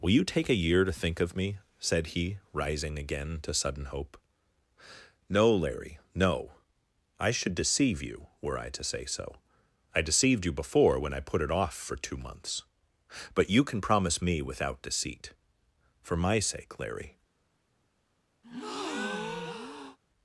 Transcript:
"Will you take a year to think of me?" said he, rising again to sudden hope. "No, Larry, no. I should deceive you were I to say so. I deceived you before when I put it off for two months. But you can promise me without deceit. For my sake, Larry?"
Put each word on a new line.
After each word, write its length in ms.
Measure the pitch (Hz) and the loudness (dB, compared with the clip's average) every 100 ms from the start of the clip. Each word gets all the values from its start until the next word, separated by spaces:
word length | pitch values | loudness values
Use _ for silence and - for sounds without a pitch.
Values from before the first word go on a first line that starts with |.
"Will 80 | 87 | 6
you 140 | 123 | 4
take 260 | 185 165 160 | 4 0 2
a 60 | |
year 280 | 113 82 90 | 2 6 6
to 80 | 95 | 4
think 280 | 90 85 85 | 2 -2 0
of 160 | 87 | -2
me?" 240 | 92 98 98 _ _ | 0 -4 -6 _ _
said 300 | - 85 80 | 0 0 0
he, 320 | 87 87 98 _ | -2 -2 -4 _
rising 440 | 73 73 76 76 76 | -4 -2 -2 -4 -6
again 420 | 71 73 76 82 | -6 -6 -6 -6
to 100 | - | -4
sudden 320 | 76 71 67 | -2 -2 -6
hope. 340 | 71 69 69 - _ _ _ _ _ _ - - - _ _ | -8 -8 -8 -14 _ _ _ _ _ _ -20 -20 -20 _ _
"No, 240 | 98 113 | 4 6
Larry, 460 | 104 76 57 - - _ | 6 2 -4 -10 -16 _
no. 380 | 82 92 65 - - _ _ _ _ _ _ | 2 2 2 -6 -16 _ _ _ _ _ _
I 100 | 101 | -2
should 240 | - - | 0 -2
deceive 480 | 87 80 - 135 76 | 0 0 2 2 0
you 240 | 60 52 - _ | -6 -10 -16 _
were 160 | 73 62 | -6 -4
I 140 | 58 | -6
to 120 | - | -8
say 220 | - - | -6 -6
so. 300 | - - - - _ _ _ _ _ | -6 -8 -8 -14 _ _ _ _ _
I 80 | - | -2
deceived 420 | 82 - 131 120 | 2 4 6 4
you 80 | 90 | 2
before 460 | 71 73 147 104 65 | -2 2 6 6 6
when 160 | 73 | -2
I 60 | 67 | -6
put 240 | 65 90 | -2 -2
it 80 | 76 | 2
off 240 | 82 87 | 2 0
for 200 | - - | -4 -8
two 220 | 62 - 67 | -8 -8 -8
months. 460 | 62 - - - - _ _ _ _ - - | -10 -12 -8 -8 -10 _ _ _ _ -16 -2
But 160 | - - | 2 6
you 120 | 107 | 4
can 200 | 143 110 | 4 -2
promise 400 | - 104 90 - | 4 4 4 2
me 180 | 90 82 | 2 0
without 400 | 65 - 71 64 | -2 -4 -4 -6
deceit. 540 | - - - - - _ _ _ _ _ _ _ | -6 -4 -6 -8 -18 _ _ _ _ _ _ _
For 160 | - 85 | -4 0
my 240 | 90 110 | 2 2
sake, 400 | - - - - | 0 -6 -14 -10
Larry?" 380 | 58 - - _ _ _ _ _ _ _ _ _ _ _ _ _ 240 240 427 403 370 302 - - - - - - 247 202 135 131 _ _ | -8 -8 -12 _ _ _ _ _ _ _ _ _ _ _ _ _ -14 -12 -8 -8 -6 -4 -4 -6 -6 -8 -10 -12 -14 -16 -18 -20 _ _